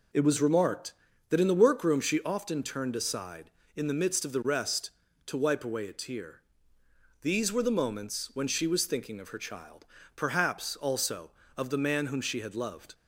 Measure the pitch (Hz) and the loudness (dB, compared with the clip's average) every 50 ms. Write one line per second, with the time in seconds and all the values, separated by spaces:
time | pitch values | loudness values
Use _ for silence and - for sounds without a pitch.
0 | _ _ - 143 143 147 143 139 143 147 160 175 185 135 101 - - - - _ | _ _ 0 4 4 6 6 6 4 6 6 6 4 4 0 -4 -8 -14 -16 _
1 | _ _ _ _ _ _ 156 156 185 190 180 175 214 269 277 254 - 165 151 139 | _ _ _ _ _ _ 2 4 4 4 8 8 8 8 8 4 2 2 4 4
2 | - - 160 151 - 156 190 202 - - 165 147 131 - - 135 131 127 117 117 | 2 2 0 0 0 0 -2 -2 -2 -4 -4 -4 -4 -4 -6 -4 -4 -2 -2 -2
3 | - - - 110 95 90 85 80 80 - _ _ _ _ _ 151 151 147 143 147 | -2 -2 -4 -4 -6 -10 -12 -14 -16 -18 _ _ _ _ _ -4 -2 0 0 0
4 | 180 123 - - - 147 127 131 117 135 147 135 110 - - - - - _ _ | 0 0 0 0 -2 0 -2 0 0 2 0 0 0 -2 -4 -4 -4 -8 _ _
5 | _ _ _ _ _ - - 135 143 151 147 139 - 120 113 113 104 95 - - | _ _ _ _ _ -6 -2 0 2 2 2 2 -2 -4 -4 -4 -6 -6 -8 -10
6 | - - 127 113 90 78 - - _ _ _ _ _ _ _ _ _ _ _ _ | -10 -8 -8 -8 -8 -10 -16 -20 _ _ _ _ _ _ _ _ _ _ _ _
7 | _ _ _ _ - 147 185 214 226 196 202 247 233 247 233 175 143 117 104 104 | _ _ _ _ -2 0 0 2 0 2 0 2 2 2 2 2 2 0 -2 -6
8 | 104 107 - - - - - 135 139 135 - - 165 165 170 170 - - 143 123 | -8 -8 -8 -8 -8 -8 -4 -4 -2 -2 0 0 0 0 2 0 0 0 -2 -4
9 | - - 110 98 95 - - 107 - - 107 87 80 78 76 - - _ - - | -4 -8 -12 -12 -10 -12 -10 -10 -10 -10 -10 -12 -14 -16 -20 -20 -20 _ -20 -20
10 | - - _ - 151 139 127 175 180 151 107 - - - - - 147 139 131 123 | -20 -20 _ -4 -2 0 2 2 0 0 -2 -4 -8 -8 -8 -4 -2 -2 0 0
11 | - - 117 90 82 - _ _ - - _ - 131 127 143 139 143 143 147 147 | 0 -2 -4 -6 -10 -16 _ _ -20 -14 _ -8 -4 -2 0 0 2 2 2 0
12 | 147 131 139 135 123 - - 120 107 107 95 113 120 110 87 78 - - - _ | 0 -2 -2 -4 -4 -4 -4 -4 -6 -6 -6 -4 -6 -4 -6 -12 -18 -20 -20 _
13 | _ | _